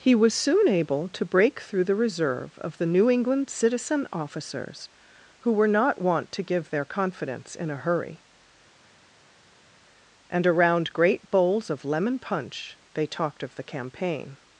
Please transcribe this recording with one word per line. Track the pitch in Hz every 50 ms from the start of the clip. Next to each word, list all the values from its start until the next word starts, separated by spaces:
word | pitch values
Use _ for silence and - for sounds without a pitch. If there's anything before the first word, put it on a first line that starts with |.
He | - 262 247
was | 214 220 226 -
soon | - - 285 311 403 440
able | 320 202 170 165 - 139 143 170 190
to | - - 196
break | 175 - 185 202 - - -
through | - - - 185 180
the | 190 196 208
reserve | 240 226 170 165 160 139 123 127 139 151 -
of | - - 170 - -
the | 175
New | 165 170 180 214
England | 254 247 247 233 247 269 269 277 -
citizen | - - 226 233 247 240 - - 311 285 269 -
officers | - 170 151 143 - 156 - - - 127 - - - - - - _ _ - - - - - - _ _
who | - 240
were | 220 202 214
not | 214 208 208 240 285 - -
wont | 180 180 170 151 - -
to | - - 185
give | - 180 180 156 -
their | - 147 143
confidence | - - 202 190 185 - - 156 135 123 113 120 - -
in | - 175 156
a | 143
hurry, | 143 - 170 175 160 - - 160 - _ _ _ _ _ _ _ _ _ _ _ _ _ _ _ _ _ _ _ _ _ _ _ _ _ _ _ _ _ _ _ _ _ _ _ _ _ _ _ _ _ _
and | - 175 175
around | 180 165 170 175 170 170 170 165 - -
great | 160 165 185 226 - - _
bowls | - 190 180 180 196 226 - -
of | 156 131 -
lemon | 139 151 156 185 240 262
punch | 247 - - 208 160 120 101 - - - - - _ _ _ _
they | 156 156
talked | 147 - - 165 151 - _ 147
of | 131 _
the | - 139
campaign. | - - 139 123 127 - - 190 180 160 131 - 135 139 _ _ _ _